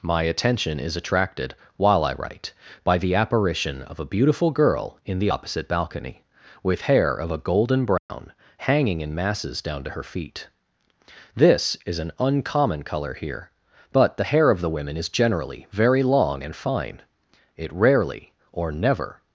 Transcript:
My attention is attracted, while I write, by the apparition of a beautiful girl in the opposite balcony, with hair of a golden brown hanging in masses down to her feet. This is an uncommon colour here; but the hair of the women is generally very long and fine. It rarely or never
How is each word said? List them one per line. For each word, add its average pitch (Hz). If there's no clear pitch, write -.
My 85
attention 82
is 80
attracted, 90
while 98
I 65
write, -
by 90
the 90
apparition 95
of -
a 76
beautiful 139
girl 127
in 92
the 101
opposite -
balcony, 82
with 92
hair 104
of 82
a 78
golden 117
brown -
hanging 131
in 76
masses 90
down 73
to 73
her -
feet. -
This -
is 85
an 80
uncommon 135
colour 73
here; 69
but 127
the 104
hair 151
of 101
the 85
women 73
is 85
generally 80
very 123
long 95
and 76
fine. 82
It 80
rarely 98
or 82
never 80